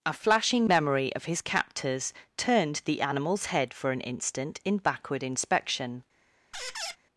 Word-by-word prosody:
A 160 - 0
flashing 225 +5 +4
memory 145 - +4
of - - -6
his 165 0 -2
captors 130 -2 -1 0.2
turned 195 -12 +2
the 150 -3 0
animal's 140 +8 0
head 140 -7 +1
for 135 - -2
an 130 -1 -3
instant 130 +3 -4
in 200 +2 +1
backward 140 -7 -2
inspection. 130 -1 -1
145 Hz, 135 wpm, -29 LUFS, 130-185 Hz, 0.2 s, flashing